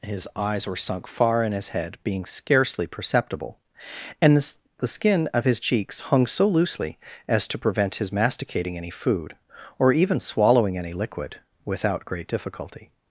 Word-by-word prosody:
His 100 -4 -7
eyes 105 -1 -2
were 95 - -7
sunk 90 0 0
far 115 -1 +1
in 110 - -2
his 100 -1 +1
head, 85 +2 -6
being 95 -4 -5
scarcely - - +2
perceptible, - - -1 0.6
and 150 -1 +7
the 145 0 +3 0.2
the 125 - -2
skin 170 - +3
of 120 +2 -2
his 125 -5 +4
cheeks 110 -6 0
hung 130 -2 +2
so 190 - +4
loosely 170 - 0 0.3
as - - +3
to - - -5
prevent 100 +1 -1
his 100 -3 -2
masticating 100 -5 -1
any 85 0 -10
food, - - -4 0.4
or 130 0 +4
even 185 +6 +1
swallowing 105 -3 +3
any 85 -2 -7
liquid, 100 +5 -8 0.3
without - - -3
great - - -9
difficulty. - - -9
110 Hz, 165 wpm, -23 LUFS, 95-130 Hz, 0.6 s, and